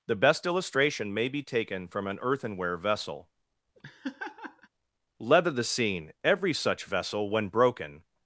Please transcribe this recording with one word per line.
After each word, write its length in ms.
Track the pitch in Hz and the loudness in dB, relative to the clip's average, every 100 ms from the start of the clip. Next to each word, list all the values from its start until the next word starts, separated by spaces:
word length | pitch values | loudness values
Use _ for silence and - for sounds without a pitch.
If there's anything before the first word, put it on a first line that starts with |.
| - | -2
The 80 | |
best 300 | 107 131 156 | 6 6 6
illustration 680 | 180 175 175 131 147 - 104 | 0 0 0 2 2 0 -2
may 160 | 104 127 | 0 -2
be 140 | 143 | -2
taken 440 | 135 120 107 95 90 | -2 -2 -2 -6 -4
from 200 | 104 98 | -4 -4
an 120 | 98 | -2
earthenware 560 | 123 139 117 95 90 87 | -2 -2 -2 -4 -2 0
vessel; 520 | 98 104 - 73 - _ _ _ _ _ - - 269 - - 427 - _ _ _ _ _ _ _ | 0 0 -2 -10 -12 _ _ _ _ _ -20 -10 -10 -8 -12 -12 -18 _ _ _ _ _ _ _
leather 320 | 113 165 175 | 4 4 4
the 140 | 127 | -2
scene 480 | 113 - 110 92 78 - | -2 0 -2 -2 -8 -4
every 300 | 151 190 190 | 0 2 0
such 300 | 139 113 92 | 0 -2 -2
vessel 460 | - 95 - 104 101 | -2 -2 -2 -4 0
when 180 | 110 101 | 0 0
broken 560 | 110 123 120 76 73 _ _ | 4 4 2 -12 -14 _ _